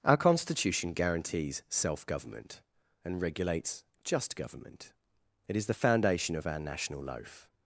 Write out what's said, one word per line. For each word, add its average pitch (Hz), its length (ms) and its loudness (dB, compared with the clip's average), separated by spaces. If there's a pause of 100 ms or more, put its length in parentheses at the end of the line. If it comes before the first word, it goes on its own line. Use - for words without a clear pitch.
Our 139 140 8
Constitution 143 760 2
guarantees 82 720 0
self - 380 -2
government, 58 560 -8 (420)
and 90 180 -4
regulates 85 640 -2 (180)
just - 320 -2
government. - 600 -12 (520)
It 104 120 -2
is 107 80 -2
the 113 80 0
foundation 101 640 4
of 78 100 -4
our 78 140 -2
national 73 420 -8
loaf. 67 500 -12 (160)